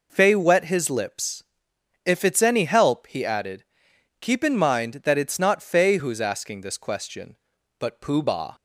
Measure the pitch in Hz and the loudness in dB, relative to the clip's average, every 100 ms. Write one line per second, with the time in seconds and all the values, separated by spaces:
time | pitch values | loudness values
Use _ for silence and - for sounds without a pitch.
0 | _ - 196 208 170 185 156 185 151 127 | _ 4 4 6 4 4 2 -4 -2 -4
1 | 90 - - - _ _ _ _ _ _ | -6 -8 -10 -10 _ _ _ _ _ _
2 | - 175 196 - 226 240 156 226 175 117 | -2 0 0 2 2 2 2 4 4 2
3 | _ 139 113 107 98 95 _ _ _ _ | _ -8 -4 -4 -6 -12 _ _ _ _
4 | _ _ - 254 311 247 156 120 117 135 | _ _ -4 -2 0 2 2 0 -4 -4
5 | - 143 143 - 185 202 - 170 190 196 | 0 0 -2 0 0 0 0 2 4 2
6 | 135 110 107 98 - 101 95 - - 101 | -2 -4 -4 -4 -8 -12 -10 -10 -6 -8
7 | - - 90 - _ _ _ _ 117 _ | -8 -14 -16 -20 _ _ _ _ -8 _
8 | - 147 135 90 78 - | -2 0 0 -4 -8 -12